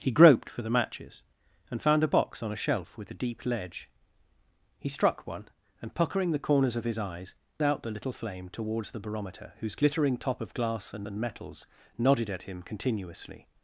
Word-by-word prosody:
He - - +1
groped 150 -1 +10
for 120 - -7
the 110 - -4
matches, 120 -1 -1 0.5
and - - -4
found 150 0 +4
a - - +5
box - - +1
on 110 -2 -3
a - - -4
shelf 105 - -2
with - - -10
a - - -11
deep 120 -2 -4
ledge. 115 -8 -4 0.9
He - - -4
struck - - +1
one, - - -8 0.3
and 110 - -10
puckering 175 +2 +1
the 150 - 0
corners 135 -4 +3
of 120 -1 -3
his 115 -2 -1
eyes, 95 -3 -6 0.3
out 145 -1 +2
the 115 - -4
little 115 +4 -5
flame 95 -6 -8
towards 110 +1 -4
the 110 - -8
barometer 105 -3 -7
whose 110 -2 -5
glittering 145 -3 +3
top 130 0 -3
of - - -8
glass 115 -5 -2
and 100 -1 -8
and 100 0 -7
metals 120 -1 -6 0.3
nodded 120 -2 +4
at 95 -2 -5
him 90 -2 -9
continuously. 100 -3 -5
115 Hz, 200 wpm, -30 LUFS, 105-135 Hz, 0.9 s, groped